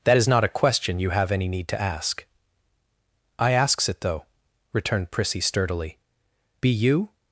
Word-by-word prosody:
"That 125 - +7
is 120 0 +4
not 120 -3 +5
a - - +4
question 105 -8 +1
you 95 0 -1
have 100 +1 0
any 95 -2 -1
need 90 -2 -6
to - - -3
ask." 95 -6 -3 1.1
"I 120 +2 +3
asks 135 +3 +4
it - - -6
though," - - -4 0.5
returned 90 -3 -2
Prissy - - -2
sturdily. 90 -5 -2 0.6
"Be 130 - +3
you?" 135 - +2
100 Hz, 165 wpm, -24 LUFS, 90-125 Hz, 1.1 s, That